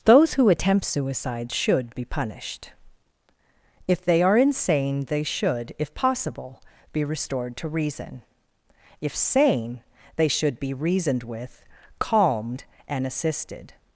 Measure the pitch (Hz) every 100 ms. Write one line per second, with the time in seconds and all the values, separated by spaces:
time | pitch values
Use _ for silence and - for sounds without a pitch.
0 | - 254 320 - 233 170 196 196 - 147
1 | 135 135 135 120 120 - - 151 120 -
2 | 123 - 117 - - - - - - -
3 | _ _ _ _ _ _ _ _ - 180
4 | - 170 180 220 277 269 - 147 139 139
5 | 139 151 151 - 180 120 120 - 151 -
6 | 262 254 - - 131 131 - _ _ 156
7 | 147 156 - 135 123 123 160 160 151 -
8 | - 127 _ _ _ _ _ _ _ _
9 | 147 - - 262 294 135 113 123 _ _
10 | - - 160 - 147 123 135 131 160 190
11 | 160 127 117 113 127 - - - - -
12 | - 220 175 113 117 123 - _ - 135
13 | 131 - 160 147 - - - - _